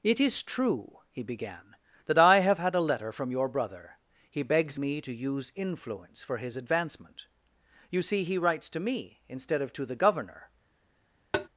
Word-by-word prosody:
'It 225 +4 +3
is 275 -4 +6
true,' 255 0 -2
he - - -8
began, - - -10 0.3
'that 155 - 0
I 180 +4 +10
have 195 +1 +4
had 180 +2 -1
a 180 - +3
letter 120 -9 -1
from 125 +3 -6
your 130 +1 0
brother. - - -6 0.3
He 145 - -4
begs 155 -1 +2
me 140 +2 -3
to 130 - -7
use 135 +2 -4
influence 190 -4 -6
for - - -5
his 125 0 -4
advancement. 160 +5 -3 0.6
You 180 0 0
see 200 +1 +3
he 185 +1 -2
writes 170 -3 +1
to 160 - -5
me 235 +6 -5
instead 130 +4 -1
of 135 - -5
to 140 - -5
the 130 0 -9
Governor. 205 +3 0
160 Hz, 175 wpm, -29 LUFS, 135-185 Hz, 0.6 s, I